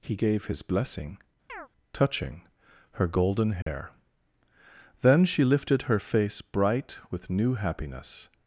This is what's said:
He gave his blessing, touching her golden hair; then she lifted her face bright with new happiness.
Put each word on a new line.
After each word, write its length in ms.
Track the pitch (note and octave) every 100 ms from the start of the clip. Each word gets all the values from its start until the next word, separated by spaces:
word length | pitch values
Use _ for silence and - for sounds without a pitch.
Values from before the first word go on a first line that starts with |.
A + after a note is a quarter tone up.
He 160 | -
gave 300 | G2+ A2 G#2+
his 160 | - D2+
blessing, 600 | - F#2 B2+ - D2 G2+ _ _ _ G4 C#4+ _ _
touching 540 | - C#3+ - D3 E2+ _ _ _ _ _
her 140 | - F2+
golden 440 | F#2 F#2 G2+ A2
hair; 400 | F2+ E2+ C#2 - _ _ _ _ _ _ _ - - - _
then 220 | B2+ D3
she 200 | F3+ -
lifted 380 | C3 C#3 - C3+
her 160 | - G#2+
face 420 | - A2+ G#2 -
bright 560 | - G2 G2 B2 - - -
with 180 | F2+ -
new 240 | F#2 A#2+
happiness. 760 | B2+ F#2+ D#2 D2+ C2 - - - _